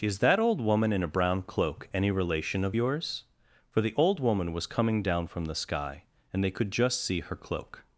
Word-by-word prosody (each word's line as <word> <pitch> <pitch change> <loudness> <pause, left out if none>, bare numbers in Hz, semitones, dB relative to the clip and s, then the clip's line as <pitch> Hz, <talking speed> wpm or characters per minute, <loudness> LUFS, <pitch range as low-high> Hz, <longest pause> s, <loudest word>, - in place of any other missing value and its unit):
"'Is 105 -2 0
that 195 - +6
old 225 -1 +3
woman 110 0 +3
in 95 -3 +1
a - - 0
brown 90 +3 +1
cloak - - -3
any 100 +1 +2
relation 90 -1 0
of 95 +3 -2
yours?' 130 +7 -1 0.4
for 110 - +2
the 110 -1 -1
old 170 +3 +4
woman 100 -9 +1
was 85 0 -3
coming 110 +1 +1
down 85 -3 0
from 85 0 -6
the 80 -1 -6
sky, 70 -1 -4 0.3
and 95 - 0
they 95 -1 +1
could 100 +1 -3
just 125 +4 +2
see 95 -7 0
her 80 - -7
cloak. - - -8
100 Hz, 220 wpm, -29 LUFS, 90-115 Hz, 0.4 s, that